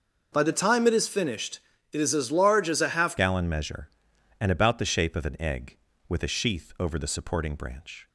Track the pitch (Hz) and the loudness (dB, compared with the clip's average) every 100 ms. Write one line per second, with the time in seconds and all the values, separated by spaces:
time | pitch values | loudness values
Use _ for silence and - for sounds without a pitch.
0 | _ _ _ 147 151 151 196 240 233 226 | _ _ _ 0 2 2 2 4 6 4
1 | - 196 160 107 - - _ _ _ 151 | 0 -2 -2 -4 -8 -12 _ _ _ -2
2 | 147 151 123 160 196 214 165 151 151 160 | 0 0 0 4 6 4 2 0 0 0
3 | 170 - 92 92 85 78 73 - - _ | -2 2 2 2 0 -2 -4 -10 -14 _
4 | _ _ _ _ 98 87 110 120 - - | _ _ _ _ 0 4 2 2 -2 0
5 | 82 85 76 67 80 65 65 _ _ _ | 0 -2 -6 -4 -4 -4 -8 _ _ _
6 | _ 85 76 - 123 87 - - 87 82 | _ -4 -2 -2 -2 -2 -10 -4 -4 -2
7 | 80 - - 85 78 73 67 65 - - | -6 -6 -4 -4 -4 -6 -10 -12 -16 -20
8 | - | -20